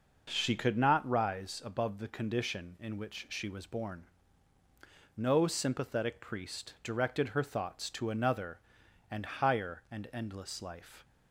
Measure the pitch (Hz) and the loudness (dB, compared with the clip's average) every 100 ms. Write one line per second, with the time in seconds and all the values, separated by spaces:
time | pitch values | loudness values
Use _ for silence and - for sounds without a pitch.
0 | _ _ - - - 107 123 113 135 151 | _ _ -6 -2 0 2 2 4 6 6
1 | 131 123 107 95 95 - 113 98 113 101 | 4 2 2 -2 -6 -8 -6 0 0 -2
2 | 110 - 113 117 120 98 87 90 113 101 | -8 -4 0 0 0 -4 -8 -10 -8 -6
3 | 107 - - - 104 95 90 117 110 87 | -6 -10 -8 -6 -6 -8 -6 -4 -4 -8
4 | 82 _ _ _ _ _ _ _ - - | -14 _ _ _ _ _ _ _ -20 -20
5 | - - 120 147 170 - 135 127 131 117 | -14 -2 6 6 6 2 0 0 0 0
6 | 113 - - 104 90 - - - - 113 | 0 -4 -8 -8 -6 -10 -12 -12 -4 0
7 | 123 - 131 143 143 113 90 - - - | 2 2 2 2 0 -2 -2 -6 -8 -2
8 | 113 110 123 107 87 82 _ - - - | 0 4 4 2 -4 -10 _ -20 -20 -20
9 | _ 107 101 - 135 120 90 85 _ 110 | _ -6 -6 2 4 4 0 -8 _ -8
10 | 98 117 110 98 90 - 92 85 - - | -6 -6 -6 -6 -10 -8 -8 -10 -16 -20
11 | - _ _ | -20 _ _